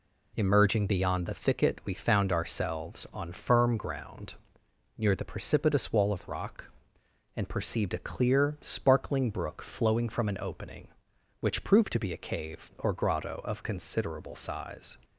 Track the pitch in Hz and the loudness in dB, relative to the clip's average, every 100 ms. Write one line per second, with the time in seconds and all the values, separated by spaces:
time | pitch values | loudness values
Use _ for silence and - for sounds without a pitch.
0 | _ _ _ - 98 101 104 110 101 95 | _ _ _ -2 4 6 6 4 2 2
1 | 92 92 87 - - 131 147 - - 90 | 2 0 -2 -2 -2 2 0 0 -6 -4
2 | - 104 95 87 82 - 90 80 82 - | 2 2 4 0 0 -2 -2 -4 -8 -10
3 | - 107 85 85 - 120 120 117 87 71 | -10 -8 -8 -10 2 4 4 0 -4 -8
4 | - - 107 - - _ _ _ _ - | -12 -12 -14 -14 -20 _ _ _ _ -2
5 | 107 95 - 107 - 147 156 - - 110 | 0 0 -2 -2 0 2 2 0 2 2
6 | 101 95 - 80 104 - - - _ _ | 2 0 -4 -6 -8 -12 -20 -20 _ _
7 | _ _ _ - 101 107 - 120 101 95 | _ _ _ -6 -4 -2 0 0 0 -2
8 | - - 123 135 143 151 - - - 135 | -6 0 2 4 0 -2 -4 2 4 4
9 | - 135 127 95 80 - - - 110 113 | 4 0 0 -2 -4 -6 -14 0 2 2
10 | 120 - 107 98 95 - - - - _ | -2 -2 -2 -2 -6 -8 -12 -12 -16 _
11 | _ _ _ _ 110 - - 220 208 110 | _ _ _ _ -2 -2 6 6 6 0
12 | 92 80 - 87 78 78 - - 107 90 | -2 -6 -6 -6 -6 -10 -16 -4 -2 0
13 | 101 80 80 78 - 107 - 98 - 117 | 0 0 -2 -8 -6 -6 -4 2 4 4
14 | 104 78 71 69 - 76 71 - - - | 0 -6 -8 -4 -4 -4 -8 -10 -12 -14
15 | _ | _